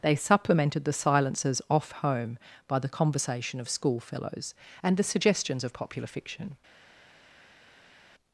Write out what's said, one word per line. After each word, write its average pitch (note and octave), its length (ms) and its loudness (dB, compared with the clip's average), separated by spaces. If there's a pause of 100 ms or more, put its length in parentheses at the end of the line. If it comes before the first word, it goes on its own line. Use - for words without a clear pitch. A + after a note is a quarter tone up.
They D3+ 140 4
supplemented D3+ 680 4
the D3 80 0
silences C#3 760 2
off D3+ 220 2
home A#2+ 460 -4 (300)
by C3+ 120 0
the C3 100 -4
conversation C#3 680 -2
of A#2+ 100 -10
schoolfellows - 840 -4 (280)
and F#3 160 2
the G3+ 60 0
suggestions E3 600 2
of B2 100 -6
popular A#2+ 340 -8
fiction. - 500 -12 (1800)